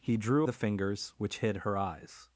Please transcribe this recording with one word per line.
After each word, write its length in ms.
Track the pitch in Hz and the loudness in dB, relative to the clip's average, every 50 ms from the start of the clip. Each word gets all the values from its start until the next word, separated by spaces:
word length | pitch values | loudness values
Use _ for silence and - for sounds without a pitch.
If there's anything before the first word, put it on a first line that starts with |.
| - | 2
He 140 | - 117 | 2 0
drew 300 | 110 104 113 135 147 | 2 2 4 4 4
the 100 | 156 131 | 4 2
fingers 600 | 123 - - 107 104 98 98 98 101 101 - - - | 0 0 0 0 2 2 0 0 -2 -4 -6 -12 -6
which 220 | _ 107 101 - - | _ -4 -4 -2 0
hid 260 | - 110 101 95 - | 0 0 0 0 -2
her 140 | 104 101 98 | -2 0 0
eyes. 500 | 98 92 80 65 - - - - - _ _ | 0 -2 -4 -8 -14 -18 -20 -20 -20 _ _